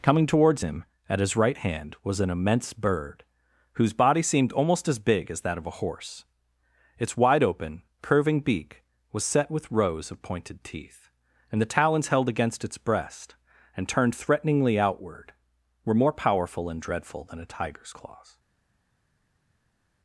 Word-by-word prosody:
Coming 155 +3 +5
towards 155 - +5
him 80 0 -6 0.2
at 95 - 0
his 100 +2 0
right 115 +6 +3
hand 80 -5 -6
was 100 +1 -2
an 95 - 0
immense 105 +8 0
bird, 95 -10 -4 0.5
whose 110 -2 +1
body 150 +7 +5
seemed 145 -6 +2
almost 170 +5 +1
as 140 -8 0
big 105 - +1
as - - -6
that 90 -1 -3
of 85 - -11
a 85 - -11
horse. - - -7 0.7
Its - - -4
wide - - +6
open, 80 +1 -3 0.2
curving 150 0 +3
beak 80 - -3 0.3
was 105 - -2
set 145 +1 +1
with 155 -3 -6
rows 95 -8 -1
of - - -15
pointed - - -11
teeth, - - -15 0.4
and 110 - -1
the 110 0 0
talons 155 0 +3
held 130 -2 +2
against 115 -1 -1
its - - -7
breast - - -4 0.4
and 95 0 -6
turned 125 -3 +2
threateningly 145 -5 +2
outward 100 -2 -2 0.5
were 110 - 0
more 135 +7 +4
powerful 90 - -1
and 80 -1 -9
dreadful 85 -1 -7
than 80 - -15
a 85 - -14
tiger's - - -9
claws. - - -20
110 Hz, 160 wpm, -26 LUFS, 90-145 Hz, 0.7 s, wide